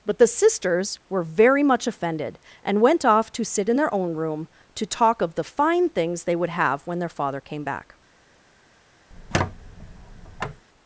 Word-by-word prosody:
But 210 -2 -3
the 240 - +8
sisters 205 - +1
were 190 -1 -2
very 225 - +5
much 255 -4 +3
offended, 170 -8 -5 0.2
and 200 +2 0
went 295 +5 +5
off 220 -1 +4
to 230 - -4
sit 210 +1 -2
in 235 - +3
their 300 0 +1
own 185 -4 -2
room 160 0 -5 0.3
to 220 - -5
talk 230 -1 +2
of 165 -1 -2
the 165 - -3
fine 335 - +1
things 175 - -3
they 175 -1 -1
would 175 0 -2
have 160 -4 -1
when 175 0 -5
their 170 -1 -4
father 140 -3 -5
came 150 +1 -11
back. 140 - -8
190 Hz, 165 wpm, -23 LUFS, 165-235 Hz, 0.3 s, the